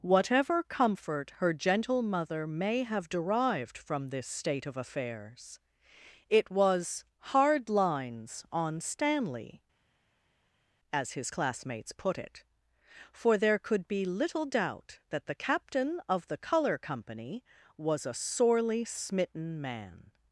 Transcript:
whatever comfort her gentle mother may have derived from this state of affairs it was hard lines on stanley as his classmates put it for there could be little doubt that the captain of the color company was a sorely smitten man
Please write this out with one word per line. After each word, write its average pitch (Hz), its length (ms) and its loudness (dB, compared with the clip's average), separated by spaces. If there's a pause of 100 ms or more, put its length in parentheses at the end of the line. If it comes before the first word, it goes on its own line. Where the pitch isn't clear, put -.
whatever 254 600 4
comfort 170 720 0
her 175 160 2
gentle 214 480 2
mother 165 460 -2
may 190 340 -2
have 214 260 -4
derived 185 720 0
from 139 320 -4
this 131 160 -4
state - 400 -4
of 139 100 -8
affairs 120 840 -8 (680)
it - 220 6
was 185 560 2 (300)
hard 277 340 4
lines 135 800 0
on 160 300 -2
stanley 254 800 -2 (1300)
as 139 220 -4
his 131 180 -6
classmates 131 640 -4
put - 260 -2
it - 240 -14 (680)
for 226 260 4
there 214 200 4
could 202 300 -2
be 196 180 -2
little 294 400 -2
doubt 170 540 -4 (100)
that 151 160 -6
the 143 80 -8
captain 285 800 -2
of 185 160 0
the 151 100 -4
color 262 420 0
company 120 640 -8 (360)
was 156 280 -2
a 123 80 -4
sorely 233 680 2
smitten 165 800 -4
man 107 500 -10 (200)